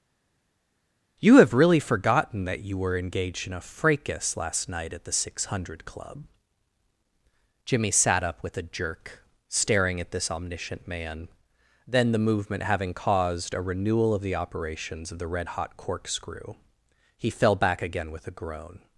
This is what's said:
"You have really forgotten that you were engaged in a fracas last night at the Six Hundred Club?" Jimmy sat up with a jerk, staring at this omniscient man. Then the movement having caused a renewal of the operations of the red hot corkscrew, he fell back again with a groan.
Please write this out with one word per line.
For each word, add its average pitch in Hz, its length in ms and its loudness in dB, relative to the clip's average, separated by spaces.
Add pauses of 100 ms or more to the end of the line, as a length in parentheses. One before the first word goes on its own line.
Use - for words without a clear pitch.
(1200)
"You 233 180 12
have 143 140 10
really 156 280 6
forgotten 110 640 0
that 90 160 -4
you 98 180 -8
were 92 180 -2
engaged 90 520 -4
in 92 40 -8
a 90 80 -8
fracas - 760 -2
last 82 320 -6
night 82 240 -6
at 85 120 -14
the 90 60 -12
Six - 360 -4
Hundred 90 380 -8
Club?" - 420 -14 (1400)
Jimmy 110 260 2
sat 92 320 2
up 87 180 -4
with - 160 -8
a - 60 -4
jerk, - 640 -10 (240)
staring 92 520 2
at 85 120 -8
this - 180 -4
omniscient 85 560 -8
man. 82 400 -8 (600)
Then 123 240 4
the 113 60 2
movement 104 460 0
having 95 280 0
caused 87 600 0
a 95 80 -4
renewal 107 500 2
of 101 80 0
the 95 140 -2
operations 82 760 -6
of 85 80 -12
the 85 100 -6
red 87 200 -4
hot - 280 -8
corkscrew, - 800 -8 (600)
he 113 140 -2
fell 107 240 4
back 95 260 2
again 87 300 -6
with 78 160 -12
a 92 60 -10
groan. 82 480 -12 (180)